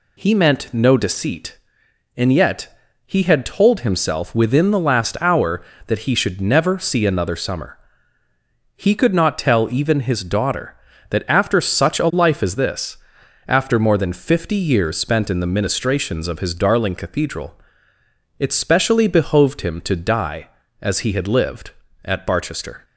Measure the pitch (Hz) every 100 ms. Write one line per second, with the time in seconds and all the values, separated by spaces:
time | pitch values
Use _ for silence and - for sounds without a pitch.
0 | _ _ 190 214 160 131 - 117 120 131
1 | 98 - - 85 - - _ _ _ _
2 | _ - 123 139 160 92 - _ _ _
3 | _ 190 180 147 - - 220 226 107 92
4 | - 80 90 113 113 139 196 208 160 123
5 | 110 - 175 165 87 87 - - - 104
6 | - 120 101 92 95 143 170 185 - 123
7 | 104 92 85 85 - 90 60 - _ _
8 | _ _ _ _ _ _ _ _ 202 208
9 | 240 180 160 139 - 117 113 123 147 147
10 | 120 113 90 101 131 80 - - _ _
11 | - 107 - 156 208 190 - - 143 -
12 | 165 175 170 147 92 107 123 - - -
13 | _ _ _ _ - 131 - 113 110 101
14 | 92 87 - 165 - 208 170 117 82 78
15 | - 113 104 90 87 95 98 - 127 143
16 | - 80 82 82 92 85 98 117 107 90
17 | 92 - 151 - 69 - _ _ _ _
18 | _ _ _ _ 139 - - 170 - 226
19 | 214 175 - 151 143 - 90 82 - 90
20 | 87 113 80 80 - _ _ _ 110 92
21 | 113 98 92 123 76 - - - _ _
22 | - 95 - 90 - - - - _